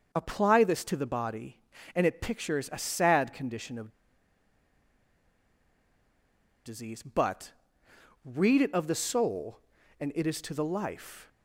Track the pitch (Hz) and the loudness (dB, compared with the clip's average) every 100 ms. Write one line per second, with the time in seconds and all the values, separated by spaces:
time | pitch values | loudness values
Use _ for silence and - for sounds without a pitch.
0 | _ 165 - - 208 220 202 160 - 151 | _ -6 -6 0 6 6 6 2 -2 -4
1 | 131 120 113 110 127 - _ - - 175 | -2 -2 -4 -6 -12 -16 _ -20 -6 2
2 | 175 - - 190 - 147 131 - - - | 2 2 -6 -6 -2 -2 -4 -8 -6 2
3 | 175 160 127 - 131 113 - 117 110 _ | 6 6 2 -6 -8 -8 -10 -12 -12 _
4 | _ _ _ _ _ _ _ _ _ _ | _ _ _ _ _ _ _ _ _ _
5 | _ _ _ _ _ _ _ _ _ _ | _ _ _ _ _ _ _ _ _ _
6 | _ _ _ _ _ _ - 110 113 113 | _ _ _ _ _ _ -16 -12 -10 -12
7 | 139 - 113 95 - _ _ _ _ - | -4 0 0 -2 -14 _ _ _ _ -20
8 | - _ 139 123 202 269 269 180 156 160 | -20 _ -10 2 4 6 4 0 0 -2
9 | - 240 202 95 80 - _ _ _ _ | 0 0 0 -2 -8 -14 _ _ _ _
10 | 143 170 156 156 - 151 156 190 160 85 | -4 -2 -2 -4 -6 -4 -2 -2 -4 -6
11 | - - - _ | -14 -18 -20 _